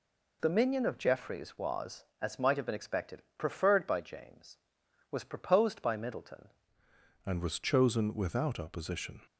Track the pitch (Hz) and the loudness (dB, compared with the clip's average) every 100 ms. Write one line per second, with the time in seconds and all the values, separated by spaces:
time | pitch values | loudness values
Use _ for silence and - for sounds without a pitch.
0 | _ _ _ _ 160 180 254 269 233 120 | _ _ _ _ 0 2 2 2 -2 0
1 | 127 127 - 85 73 - 90 52 55 - | 0 0 -2 -8 -8 -6 -4 -2 -6 -12
2 | _ _ 107 - 131 139 117 107 - 95 | _ _ -6 2 2 2 -2 -6 -2 -4
3 | - 78 _ - 147 - 190 196 - 90 | -4 -16 _ -6 -4 2 4 4 2 -2
4 | 82 76 - - - - _ _ _ _ | -2 -14 -16 -20 -20 -20 _ _ _ _
5 | _ 123 - - - 190 226 - 123 110 | _ -8 -6 -12 4 4 4 0 -2 -2
6 | 113 92 - - - _ _ _ _ _ | -4 -8 -12 -18 -20 _ _ _ _ _
7 | _ _ - 90 85 - - 131 131 117 | _ _ -4 -2 -2 -4 2 4 6 4
8 | 107 104 90 120 156 76 80 85 82 85 | 0 0 -2 0 -2 -2 -6 -6 -6 -6
9 | - 60 - | -6 -12 -20